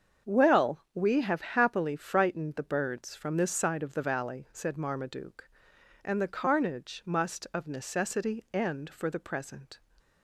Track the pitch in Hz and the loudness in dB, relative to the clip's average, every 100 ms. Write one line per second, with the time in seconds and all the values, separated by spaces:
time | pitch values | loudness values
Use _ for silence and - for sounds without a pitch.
0 | _ _ - 208 294 233 127 156 _ 180 | _ _ 0 6 8 8 6 -2 _ 0
1 | 196 269 214 170 - - 240 196 156 147 | 2 4 2 -2 0 2 4 4 -2 -4
2 | - 190 185 165 156 151 147 143 135 123 | 2 4 4 2 -4 -4 -2 0 0 -4
3 | - - 151 160 180 - 180 160 147 143 | -10 -10 -2 0 2 2 0 0 -4 -4
4 | 139 131 123 127 143 - 170 143 143 135 | 0 -2 -2 -8 -14 -6 -6 -4 -4 -4
5 | 131 131 - - - _ _ _ - - | -6 -8 -12 -16 -20 _ _ _ -20 -12
6 | - 202 190 - 254 302 220 127 - - | -4 -2 -2 0 2 2 2 -2 -10 -12
7 | - 170 170 - - 180 156 135 - 180 | -2 0 0 -4 -6 -6 -6 -8 -4 -2
8 | 196 208 220 220 _ 185 214 139 151 - | -2 -2 -2 -4 _ -2 -2 -4 -10 -4
9 | 165 165 - 139 - 143 135 - _ _ | -4 -4 -6 -8 -6 -16 -18 -20 _ _
10 | _ _ | _ _